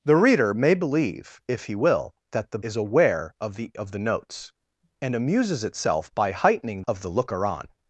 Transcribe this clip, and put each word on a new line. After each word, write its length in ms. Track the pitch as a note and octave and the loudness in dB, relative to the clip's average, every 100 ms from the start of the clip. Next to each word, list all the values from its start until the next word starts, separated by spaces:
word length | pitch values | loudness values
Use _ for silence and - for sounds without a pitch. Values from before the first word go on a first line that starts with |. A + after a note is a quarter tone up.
The 120 | C#3+ | 4
reader 380 | D#3 A#3+ G#3 G#2+ | 6 6 6 4
may 200 | G#2+ C#3+ | 4 4
believe, 680 | F#3 D#3+ D3+ B2 - - - - | 2 2 0 0 -4 -14 -14 -6
if 180 | B2 | -6
he 100 | - | -4
will, 380 | G#2 D#3+ F#2+ - _ _ | 0 2 2 -2 _ _
that 200 | A#2 G#2+ | -6 -4
the 80 | A2 | -8
is 140 | A2+ A2 | -6 -4
aware 580 | G#2 C3 D3 E2 D#2+ _ | 0 4 4 2 -6 _
of 160 | G#2+ G2+ | -10 -8
the 160 | A2+ - | -10 -10
of 140 | G2+ | -8
the 80 | G2+ | -4
notes, 540 | A2 G2+ - - - _ _ _ _ _ | -2 -2 -4 -16 -16 _ _ _ _ _
and 140 | C3 | -4
amuses 500 | A#2 B2+ A3 A3 D3 | -2 0 0 0 -2
itself 500 | G#2+ - - D#2 - | -6 -4 -2 -2 -4
by 160 | - G2+ | -2 -2
heightening 520 | G2 F#3 A#3+ A2+ G2 F#2 | 2 2 2 -4 -6 -4
of 160 | G2+ | -4
the 60 | F#2 | -2
looker 380 | F#2 A#2+ F#2 G2+ | -2 -2 -2 -2
on. 220 | D#2 - _ | -4 -12 _